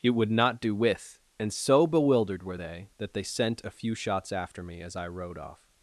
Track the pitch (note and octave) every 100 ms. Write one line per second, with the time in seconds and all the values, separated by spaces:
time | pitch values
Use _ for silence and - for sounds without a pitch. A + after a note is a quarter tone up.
0 | B2 A#2 G#2+ A2+ B2 A#2+ A#2 G#2 A2+ F#2+
1 | - - _ - G#2+ - - C#3 E3 D#3+
2 | C#3+ B2+ G2+ F#2 F#2 F2+ E2 E2+ G2+ _
3 | G#2 G2+ F#2+ - A#2 A2+ F#2+ - A2+ A2+
4 | - F#2+ - F#2+ F2 - F2 E2+ F2 F2+
5 | F2 F2+ F2+ E2+ C#2+ - _ _